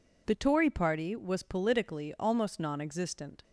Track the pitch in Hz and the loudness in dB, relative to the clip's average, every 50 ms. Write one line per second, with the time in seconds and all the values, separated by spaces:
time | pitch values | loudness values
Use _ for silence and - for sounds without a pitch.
0 | _ _ _ _ _ - 220 _ - 277 294 311 330 285 - - 180 160 156 156 | _ _ _ _ _ -2 0 _ 4 4 4 6 4 2 2 2 0 2 2 0
1 | 160 175 220 233 - 180 185 180 - _ - 185 185 220 254 233 202 - 160 151 | -4 -6 -6 -6 -2 -4 -4 -4 -4 _ -4 0 2 2 2 2 0 -2 -6 -8
2 | 147 151 - - - 220 233 233 220 202 - - 165 151 147 143 151 156 143 175 | -8 -8 -6 -2 0 2 2 2 0 0 -2 -4 -4 -2 -2 -4 -6 -6 -4 -4
3 | 180 160 - - - - - - _ _ | -4 -4 -6 -10 -12 -14 -14 -18 _ _